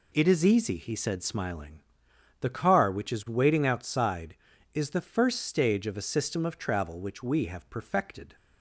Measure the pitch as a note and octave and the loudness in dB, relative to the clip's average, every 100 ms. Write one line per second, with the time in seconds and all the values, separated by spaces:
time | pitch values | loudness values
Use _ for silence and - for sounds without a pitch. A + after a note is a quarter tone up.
0 | _ D3+ D#3+ F3 F#3 A#3 A3 F2 - G#2+ | _ 2 4 6 6 4 2 -6 -6 -4
1 | - F#2+ - G#2+ F2+ E2+ D2 D#2 _ _ | -2 -2 -4 -4 -4 -8 -12 -20 _ _
2 | _ _ _ _ B2+ - F3+ F#3 G2+ F#2+ | _ _ _ _ -6 0 4 6 6 0
3 | - A2+ A#2 A#2 C#3 D#3 C#3 A#2+ - C#3 | -4 -6 -4 2 4 4 0 -2 -4 0
4 | A2+ F2 D#2+ - _ _ _ D3+ D3 F3+ | 0 -2 -10 -18 _ _ _ -6 -4 -4
5 | - - B3 A#3 - - B2 G2+ G#2+ G2+ | -4 0 0 0 -4 0 2 2 -2 -6
6 | - D3+ - E3+ E3 - - G#2 F2+ E2+ | -2 -2 -2 -4 -4 -6 -2 -2 -2 -6
7 | G2 - B2+ D3+ F2+ F2 _ A2+ - G3 | -10 -8 -2 -2 -2 -8 _ -14 -4 -4
8 | - - - - _ _ | -4 -18 -20 -20 _ _